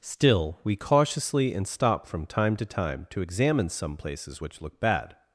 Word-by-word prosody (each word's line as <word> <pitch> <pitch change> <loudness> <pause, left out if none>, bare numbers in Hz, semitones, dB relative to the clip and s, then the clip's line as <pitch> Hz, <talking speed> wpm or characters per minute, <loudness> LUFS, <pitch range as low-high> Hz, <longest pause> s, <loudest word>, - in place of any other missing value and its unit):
Still, 90 - +3
we 105 -1 0
cautiously 145 +1 +2
and 95 0 -4
stop - - +1
from 80 -3 -7
time 110 +3 +1
to 115 - -4
time 90 -5 -5
to 100 - -5
examine 95 - +1
some 80 -3 -6
places 75 -3 -10
which - - -11
look - - -13
bad. - - 0
100 Hz, 180 wpm, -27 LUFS, 85-130 Hz, -, Still